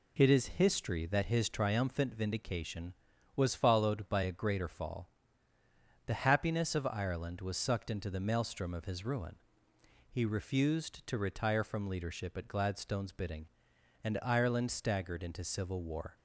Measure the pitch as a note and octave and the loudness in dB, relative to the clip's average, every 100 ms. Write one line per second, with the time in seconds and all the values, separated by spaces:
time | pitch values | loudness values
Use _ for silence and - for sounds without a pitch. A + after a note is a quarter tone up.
0 | _ - C3+ C#3 - - F#3+ - - E2+ | _ 6 8 8 4 2 4 4 -2 -2
1 | E2+ G2+ G2 A#2 G#2+ - G2+ A2 C3 - | 2 0 2 2 2 2 2 4 2 0
2 | C3 A2 G#2+ G#2+ - F2+ D#2+ F2+ F2 - | -2 0 -2 -2 -4 -4 -4 -8 -10 -12
3 | _ _ _ - C3 - B2+ A2+ G#2+ G#2 | _ _ _ 2 2 4 6 6 4 0
4 | G2+ G2+ F#2+ F2 G#2+ G2 E2+ - D#2+ E2+ | -2 0 0 -2 -2 0 -4 -6 -8 -8
5 | F2+ _ _ _ _ _ _ _ _ _ | -14 _ _ _ _ _ _ _ _ _
6 | - - C3+ C#3+ E3 E3 E3 D3+ C3+ A2 | -6 0 4 4 4 0 0 0 -2 -2
7 | G2 E2+ E2+ F2 F#2 - - A#2 - G#2 | -2 -2 -4 -6 -4 -4 0 0 0 -4
8 | G2 F#2 G2 A#2 - - F2 F2 G2 F2+ | -2 -2 0 0 -2 -4 -4 -4 -6 -6
9 | G#2 C#3 E2 - _ _ _ _ - - | -4 -4 -6 -12 _ _ _ _ -20 -20
10 | _ B2 A2+ G#2 - C3+ C#3+ D#3+ - - | _ -2 0 0 0 0 2 0 -4 -12
11 | - A2+ G2 - A2 A2 G#2+ G#2+ G2+ F#2 | -6 -2 -2 0 0 0 0 -4 -4 -4
12 | E2+ - F2+ - - G#2 G2+ F#2+ - G2+ | -4 -6 -8 -8 -6 -2 0 -2 -6 -4
13 | G2 - F2 D#2 D#2 _ _ _ _ _ | -6 -6 -6 -6 -12 _ _ _ _ _
14 | A2 G#2 A#2+ A#2+ B2 A#2+ A#2+ - - G2 | -4 -2 0 2 2 0 -2 -2 -2 -2
15 | F2+ E2+ E2+ E2 F2 - F2+ F#2 E2 D#2+ | -2 -6 -6 -6 -6 -6 -4 -4 -4 -6
16 | - _ | -8 _